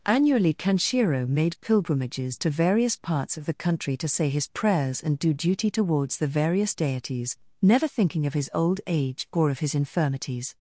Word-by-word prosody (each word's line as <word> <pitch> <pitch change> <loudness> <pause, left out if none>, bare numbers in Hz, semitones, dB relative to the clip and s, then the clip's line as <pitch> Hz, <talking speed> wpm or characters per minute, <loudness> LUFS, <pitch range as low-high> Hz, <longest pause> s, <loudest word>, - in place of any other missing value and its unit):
Annually 235 - +4
Kanshiro 190 - +1
made 155 +5 0
pilgrimages 135 - 0
to 165 - +1
various 195 +10 +2
parts 160 -3 -3
of 155 - -10
the 165 - -2
country 165 -4 -2
to 160 - -4
say 150 0 +1
his 145 +1 -1
prayers 150 -12 0
and 150 -2 -1
do 165 +1 +2
duty 180 +8 0
towards 160 - 0
the 155 - -1
various 165 +8 +1
deities, 130 -4 -3 0.2
never 235 +10 +6
thinking 175 - 0
of 145 - -2
his 145 -2 -2
old 175 +4 +1
age 140 -6 -2
or 160 -3 +3
of 135 -2 -3
his 150 -1 -2
infirmities. 135 -4 -2
155 Hz, 175 wpm, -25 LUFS, 140-190 Hz, 0.2 s, never